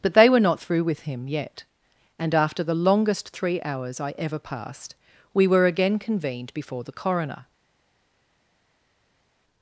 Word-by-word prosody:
But 195 -3 -1
they 220 +2 +11
were 255 -1 +6
not 180 -7 +3
through 170 -1 -1
with 160 -3 -2
him 135 -4 -8
yet, 150 -1 -7 0.5
and 165 0 -1
after 155 +3 +2
the 165 0 -2
longest 200 +4 +2
three 180 -1 -3
hours 130 -3 -6
I 140 -1 -5
ever 155 +1 -6
passed, - - -11 0.4
we 195 -1 +5
were 185 -1 +6
again 190 +4 +2
convened 140 - -5
before 130 -5 -8
the - - -14
Coroner. 175 -6 -4
165 Hz, 150 wpm, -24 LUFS, 145-190 Hz, 0.5 s, they